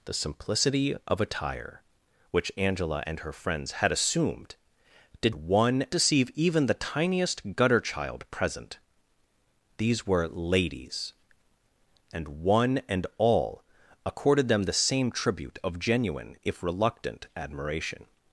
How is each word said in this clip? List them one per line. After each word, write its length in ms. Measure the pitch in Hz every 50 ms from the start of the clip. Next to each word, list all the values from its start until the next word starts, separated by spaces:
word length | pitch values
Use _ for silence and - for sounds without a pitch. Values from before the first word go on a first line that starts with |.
| _
The 80 | - -
simplicity 800 | - - 80 73 _ - - 104 - - 143 131 139 139 139 - - _
of 140 | - 90 95
attire 640 | 104 - - - - 71 65 62 - - - - _ _ _ _ _ _ _ _ _ _
which 200 | - 87 - - -
Angela 460 | 98 95 98 95 90 90 80 76 73 -
and 140 | 78 80 76
her 120 | - 78
friends 420 | 76 - - 92 82 76 69 - -
had 180 | - 107 92
assumed 640 | 80 - - - - 165 160 101 62 60 - - - _ _ _ _ _ _ _ _ _ _ _ - -
did 140 | - 117 87
one 520 | 76 76 85 92 107 113 120 127 131 135 -
deceive 400 | - 165 - - 156 139 127 - -
even 300 | 147 160 180 160 165 143
the 80 | 120 151
tiniest 800 | - - - - 147 165 185 185 180 180 175 - - - 104 90
gutter 240 | - 123 127 123 107
child 440 | - - - 76 71 67 62 64 - _
present 480 | - - 95 85 - 64 58 - - - _ _ _ _ _ _ _ _ _ _ _ _ _ _ _ _ _ _ _ -
these 260 | 107 117 120 104 -
were 220 | 98 95 87 82
"ladies," 880 | 82 - 87 85 85 92 95 92 80 - 64 64 - - - - - _ _ _ _ _ _ _ _ _ _ _ _ _ _ _ _ _ _ _ _ -
and 140 | 85 80 73
one 520 | 71 76 80 92 104 113 120 127 131 135 - -
and 180 | 98 92 87 - _
all 460 | - 107 117 113 90 64 53 - - _ _ _ _ _ _ - _ _
accorded 440 | - - - - 143 143 143 135 117
them 140 | 113 104 95
the 100 | 87 87
same 380 | - - - 131 135 127 117
tribute 480 | - - - 123 95 85 71 64 _ - -
of 160 | 92 87 87
genuine, 580 | - 113 113 123 123 92 73 65 57 55 - _ _
if 180 | - - - -
reluctant, 640 | 87 85 92 107 117 - _ - 65 55 - - - _
admiration. 720 | - 73 71 71 71 71 76 78 80 - - - - - _ _ _ _ _